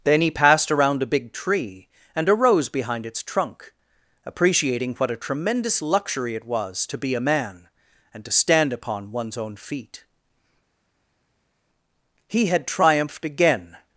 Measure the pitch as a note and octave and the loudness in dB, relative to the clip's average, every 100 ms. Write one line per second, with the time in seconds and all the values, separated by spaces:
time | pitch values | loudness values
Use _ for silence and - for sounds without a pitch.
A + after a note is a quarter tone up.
0 | D3 D3+ E3 - D3 D#3 - D3 C#3 C#3 | 4 4 2 4 6 6 4 2 2 2
1 | B2+ C#3+ A#2 - - G3 A2+ F#2 - _ | 0 -2 -2 -10 -4 -2 -4 -12 -20 _
2 | _ - D#3+ G#3+ B3+ F#3 B2+ C#3 A#2 A#2 | _ -4 0 4 4 4 2 -4 -4 -6
3 | A2+ - - G3 D3 - - _ _ _ | -6 -10 -4 -4 -4 -8 -20 _ _ _
4 | _ _ - - F3+ F3 C#3 A#2+ B2+ A#2+ | _ _ -16 0 2 2 -2 -2 -4 -2
5 | B2+ A2+ - C#3 F3+ B3 A3+ - D3+ F#3+ | -4 -4 -6 -4 -2 -2 -2 -4 0 0
6 | - C#3 A#2+ A2 A2+ A#2 F#2+ F#2 - B2+ | 0 -6 -4 -6 -4 -4 -4 -6 -8 -4
7 | C3+ A#2+ C3 D3+ A2+ F2+ F2 _ _ _ | -2 0 0 0 -2 -12 _ _ _ _
8 | _ A2 G#2 - - D#3+ D3 A#2+ - G#2 | _ -18 -2 0 4 4 4 -2 -6 -6
9 | G2+ A#2 A2+ A#2+ A2 G2+ - D3 - - | -6 -6 -6 -6 -8 -10 -10 -10 -10 -20
10 | _ _ _ _ _ _ _ _ _ _ | _ _ _ _ _ _ _ _ _ _
11 | _ _ _ _ _ _ _ _ _ _ | _ _ _ _ _ _ _ _ _ _
12 | _ _ _ A3+ G3+ F3 - - E3 D3+ | _ _ _ 0 2 0 -2 2 4 4
13 | D3+ - D#3 C#3+ E3+ A#2 F2 - _ | -2 -6 -10 2 2 2 -4 -20 _